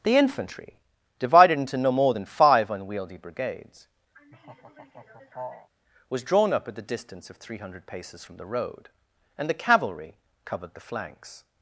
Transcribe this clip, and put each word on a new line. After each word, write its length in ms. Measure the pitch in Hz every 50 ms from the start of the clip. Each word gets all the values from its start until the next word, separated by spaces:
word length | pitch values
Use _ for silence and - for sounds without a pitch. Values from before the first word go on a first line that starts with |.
| -
The 140 | 214 240
infantry, 600 | 277 285 262 - - 95 87 - - - - _ _ _ _ _ _ _ _ _ _
divided 400 | 131 120 156 170 180 180 160 143
into 180 | 139 127 -
no 140 | 131 131 135
more 240 | 127 131 139 135 117
than 100 | 107
five 480 | 98 - - - 156 147 135 117 107 104
unwieldy 460 | 107 98 98 95 104 101 95 87 92
brigades, 720 | 85 - 87 82 - 131 113 87 78 - - _ - - _ _ _ _ _ _ - 294 294 - - 320 302 - 254 _ - 294 294 277 269 _ - - _ - 269 269 269 _ 127 127 123 - 113 - _ _ _ _ _ _ _ _ _
was 140 | 135 127 127
drawn 280 | - 175 202 214 202
up 160 | 151 110 - 123
at 60 | 101
the 160 | 113 104 -
distance 400 | 120 110 - - 98 90 - -
of 60 | -
three 220 | _ - - 117 104
hundred 280 | 104 95 92 92 _
paces 380 | - 107 92 87 - - 87
from 160 | - - 87
the 80 | 87 87
road, 420 | 92 117 123 107 - - - - - _ _ _ _ _ _ _ _ _
and 120 | - 143 156
the 120 | 160 156
cavalry 540 | - 233 233 214 147 101 87 78 78 80 _ _ _ _ _ _ _
covered 280 | - - 90 90 85 _
the 120 | 78 -
flanks. 580 | - 117 110 95 76 67 _ - - - - _ _ _ _